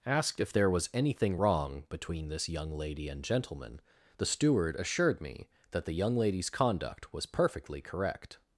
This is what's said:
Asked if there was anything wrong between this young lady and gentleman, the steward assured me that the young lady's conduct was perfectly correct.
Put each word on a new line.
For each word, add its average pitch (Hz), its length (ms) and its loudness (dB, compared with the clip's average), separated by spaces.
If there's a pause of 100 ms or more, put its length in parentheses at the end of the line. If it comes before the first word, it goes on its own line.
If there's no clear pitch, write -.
Asked 135 360 0
if - 140 -2
there 101 160 6
was 90 240 2
anything 120 440 2
wrong 76 540 2
between 80 400 -6
this 78 200 -4
young 78 240 -4
lady 76 360 -6
and 71 160 -8
gentleman, 67 560 -4 (380)
the - 80 0
steward 98 500 4
assured - 460 0
me 67 280 -10 (220)
that - 140 -2
the 82 80 -4
young 107 240 2
lady's 98 320 2
conduct 92 640 -2
was - 120 -6
perfectly - 560 -2
correct. - 560 -4 (200)